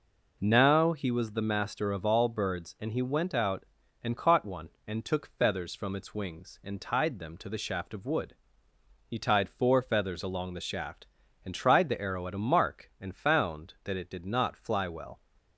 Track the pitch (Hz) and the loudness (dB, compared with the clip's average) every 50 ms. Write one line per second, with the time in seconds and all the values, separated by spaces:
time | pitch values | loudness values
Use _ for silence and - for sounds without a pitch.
0 | _ _ _ _ _ _ _ _ 101 104 113 120 131 143 151 156 160 165 165 143 | _ _ _ _ _ _ _ _ 2 4 6 8 8 8 6 6 4 4 0 0
1 | - 123 120 120 117 107 104 110 107 110 107 104 104 101 - - 104 101 101 95 | 0 0 2 2 0 0 -2 -2 0 0 0 0 0 -2 -4 -2 -2 0 0 0
2 | 92 107 110 117 120 120 117 110 101 95 92 87 85 - - _ 113 110 107 127 | 2 2 4 4 2 2 2 0 0 0 0 -4 -6 -12 -12 _ -6 -4 -2 -2
3 | 127 127 139 151 175 185 156 127 110 98 95 95 - _ _ _ _ _ _ _ | -2 0 -2 -2 -2 -2 0 0 0 0 0 -4 -6 _ _ _ _ _ _ _
4 | - 117 120 - - 165 170 160 - 104 92 82 78 76 _ _ _ - 107 113 | -4 -4 -4 0 4 4 4 4 2 -4 -8 -8 -10 -12 _ _ _ -6 -6 -6
5 | - - 156 147 - - _ _ 127 110 95 92 87 85 - - 110 95 95 98 | 0 0 -2 -2 -2 -8 _ _ 2 2 2 0 -6 -6 -8 -8 -6 -6 -6 -6
6 | - - - 104 101 92 82 82 92 - - - - 104 101 95 - - 120 127 | -8 -8 -6 -6 -6 -6 -6 -10 -16 -18 -20 -14 -10 -10 -8 -8 -6 -2 0 0
7 | 147 165 135 90 85 80 82 - - 98 104 107 - - 98 87 87 _ - 98 | 0 -2 -4 -6 -10 -12 -12 -12 -8 -8 -6 -6 -4 -4 -4 -4 -4 _ -10 -10
8 | 98 127 156 147 80 73 - _ _ _ _ _ _ _ _ _ _ _ - _ | -6 -4 -2 -2 -4 -6 -14 _ _ _ _ _ _ _ _ _ _ _ -20 _
9 | _ _ 117 107 - 123 107 101 98 - _ _ 123 123 131 131 123 - 117 107 | _ _ -8 -6 0 2 4 4 2 0 _ _ 4 4 4 4 2 2 0 0
10 | 98 95 90 82 - 92 92 90 90 90 90 87 - - - 92 78 73 - _ | 0 -2 -6 -6 -6 -4 -4 -4 -6 -6 -6 -8 -8 -6 -6 -6 -6 -8 -10 _
11 | - _ _ _ _ _ _ _ _ 95 92 - - 127 135 165 185 135 117 - | -20 _ _ _ _ _ _ _ _ -10 -10 0 4 6 6 6 6 2 -2 -4
12 | 101 98 92 92 90 90 92 98 104 120 160 175 110 73 - - - _ _ _ | -2 -4 -4 -4 -6 -6 -4 -4 0 2 2 2 2 0 -4 -12 -20 _ _ _
13 | 101 95 - - - 147 160 156 110 87 78 78 82 95 - _ _ - 95 92 | -10 -10 -10 -2 0 2 4 4 2 0 -4 -8 -12 -16 -20 _ _ -4 -4 -4
14 | 87 _ - 87 85 95 110 127 120 90 - _ _ - 110 98 95 90 82 80 | -4 _ -10 -8 -6 -2 0 0 0 -2 -4 _ _ -2 0 0 0 -2 -6 -8
15 | 71 67 - _ _ _ _ _ _ _ _ | -10 -12 -14 _ _ _ _ _ _ _ _